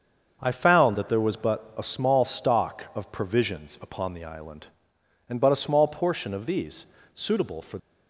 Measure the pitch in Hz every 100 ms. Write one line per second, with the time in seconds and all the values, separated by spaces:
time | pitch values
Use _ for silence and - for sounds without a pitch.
0 | _ _ _ _ 127 120 175 175 131 101
1 | 101 113 110 101 113 110 - - - -
2 | 131 135 123 - 135 117 95 - - -
3 | 101 - 95 117 104 87 76 - - -
4 | 92 87 80 80 78 76 - _ _ _
5 | _ _ _ 120 135 139 - 147 151 -
6 | 175 - 107 98 117 185 78 - - _
7 | _ - - 214 - 80 - 95 _ _